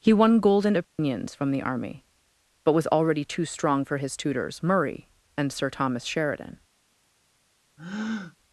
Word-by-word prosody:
He 220 - +8
won 225 +1 +7
golden 205 0 +5
opinions 155 -6 -3
from 140 0 -2
the 135 - -1
army, 130 -2 -6 0.6
but 155 - +6
was 165 +1 +2
already 155 -2 +2
too 170 - -3
strong 145 -3 0
for 145 +1 -3
his 135 -1 -5
tutors 140 +3 -4
Murray 185 +2 0 0.3
and 140 -2 0
Sir 135 +1 -3
Thomas 130 -2 -2
Sheridan. 150 -3 -3
150 Hz, 140 wpm, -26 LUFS, 140-175 Hz, 0.6 s, He